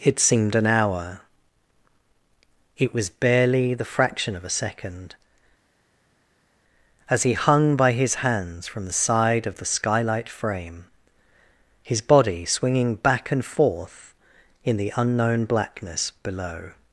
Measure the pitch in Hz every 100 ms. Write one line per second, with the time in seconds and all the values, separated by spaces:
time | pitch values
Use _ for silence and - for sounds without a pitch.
0 | 143 - - 120 107 113 110 113 107 90
1 | 87 95 _ _ _ _ _ _ _ _
2 | _ _ _ _ _ _ _ - 131 120
3 | 101 _ 123 123 123 131 127 123 113 -
4 | 131 - - 90 90 - 107 - 101 90
5 | 90 - _ _ _ _ _ _ _ _
6 | _ _ _ _ _ _ _ _ _ _
7 | - 127 127 110 - 147 151 139 127 120
8 | 127 - 131 110 87 85 - - 92 -
9 | - 113 113 117 107 - - - 110 110
10 | 113 110 117 - 110 95 85 85 90 _
11 | _ _ _ _ _ _ _ _ - 117
12 | - 147 110 85 87 - 131 127 123 107
13 | 139 123 - 139 - - 139 85 82 -
14 | - _ _ _ _ _ - 107 101 -
15 | 120 120 117 117 113 113 - - 95 82
16 | - _ 104 92 90 85 87 - _